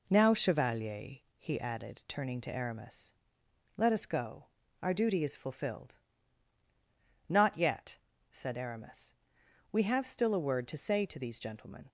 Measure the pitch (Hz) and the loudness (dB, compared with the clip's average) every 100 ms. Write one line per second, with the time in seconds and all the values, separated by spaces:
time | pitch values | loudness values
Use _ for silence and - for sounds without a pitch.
0 | _ 202 220 226 - 151 127 117 110 104 | _ 6 8 6 4 4 2 0 -4 -6
1 | 139 135 _ _ - 147 123 113 110 110 | -10 -14 _ _ -4 -2 -2 -4 -8 -12
2 | - - 131 123 123 127 123 110 107 - | -8 -6 -4 -4 -4 -4 -4 -6 -10 -10
3 | - _ _ _ _ _ _ - 233 220 | -12 _ _ _ _ _ _ 2 2 2
4 | - 147 117 147 - _ _ _ 180 180 | 0 -2 -2 -10 -20 _ _ _ -2 2
5 | 226 190 147 - 131 - 131 107 - - | 2 2 0 -2 -8 -4 -4 -4 -14 -20
6 | _ _ _ _ _ _ _ _ _ _ | _ _ _ _ _ _ _ _ _ _
7 | _ _ - 185 208 156 165 113 - - | _ _ 2 4 6 4 0 0 -8 -12
8 | _ _ _ - 131 123 123 117 135 - | _ _ _ -8 -6 -4 -6 -8 -12 -16
9 | - _ _ _ _ _ _ 214 208 254 | -18 _ _ _ _ _ _ 0 2 0
10 | 254 - 226 196 143 127 123 147 - 208 | -2 0 2 2 2 0 -2 -6 0 0
11 | 202 135 123 117 113 107 - - 135 | 0 -4 -6 -6 -8 -8 -14 -16 -16